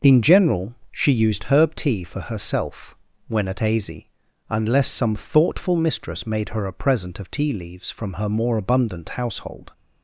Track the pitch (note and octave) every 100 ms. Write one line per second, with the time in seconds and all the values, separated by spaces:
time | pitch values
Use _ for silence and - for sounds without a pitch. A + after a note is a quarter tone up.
0 | C#3+ C3 A2+ F#3+ F3 F#2 G2+ - - -
1 | - B2 A2 G#2+ - C#3 D#3 - D3 G2+
2 | F2 - E2 A2 - B2+ D2+ - - -
3 | _ _ - A2 F#2+ - A2 A2+ G#2 D#2
4 | _ _ _ _ _ A2 A2 C3 C3+ -
5 | A#2 G#2+ - D3+ F3 - - F3 E3 -
6 | - E2 A2 A2 G#2+ A2 F#2+ - C#3+ B2
7 | F2+ F2 F#2+ - D3+ G#2+ F2 F#2 - -
8 | G2+ F2 G#2+ G#2+ A#2+ A2+ F#2+ B2+ A#2 F2
9 | E2 - A#2+ - - - - _ _ _